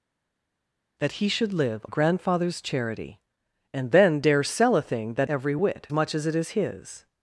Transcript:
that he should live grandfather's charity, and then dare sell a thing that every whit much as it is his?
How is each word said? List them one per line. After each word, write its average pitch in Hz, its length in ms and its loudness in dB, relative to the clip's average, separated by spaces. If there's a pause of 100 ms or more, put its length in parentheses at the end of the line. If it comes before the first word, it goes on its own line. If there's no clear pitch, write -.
(1000)
that 143 140 -2
he 208 140 -2
should 202 260 -2
live 120 320 -2
grandfather's 175 760 0
charity, 110 580 -6 (540)
and 127 180 -4
then 165 280 6
dare 143 240 4
sell 226 320 2
a 156 60 4
thing 113 340 -6
that 135 140 0
every 143 300 -2
whit 170 380 -2
much 151 220 -2
as 156 120 -4
it 160 100 -2
is 165 140 -2
his? 127 540 -6 (180)